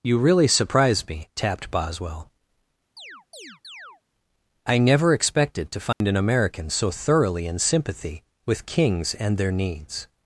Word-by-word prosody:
"You 120 -1 +2
really 160 +5 +5
surprise 130 -3 +3
me," 80 0 -12
tapped - - -4
Boswell. 85 0 -7 2.3
"I 120 -1 +2
never 140 +7 +5
expected 145 - 0
to - - -7
find 105 0 -3
an 100 - +1
American 100 -6 -1
so 75 - -1
thoroughly 115 - 0
in 85 +1 -7
sympathy 90 - -2 0.2
with - - -3
kings 85 -4 0
and 105 -2 -3
their 95 -1 -1
needs." 90 -5 -6
100 Hz, 130 wpm, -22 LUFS, 85-130 Hz, 2.3 s, really